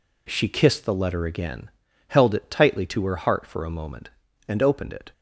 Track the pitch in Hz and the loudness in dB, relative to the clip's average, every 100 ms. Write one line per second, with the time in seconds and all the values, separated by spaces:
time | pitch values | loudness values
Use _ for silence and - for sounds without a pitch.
0 | _ _ - - 107 - 147 - - 95 | _ _ -10 -4 -4 4 4 4 -4 -2
1 | 92 87 82 80 85 64 - _ _ _ | -2 -2 -4 -4 -8 -8 -14 _ _ _
2 | _ 147 120 107 _ - 151 - 92 - | _ 4 4 2 _ 4 4 4 -4 -2
3 | 95 90 - 95 - - 80 82 78 58 | -2 -2 0 -2 -4 -8 -6 -6 -8 -12
4 | - _ _ _ - 104 135 139 - - | -16 _ _ _ -6 2 2 2 -8 -12
5 | - _ | -16 _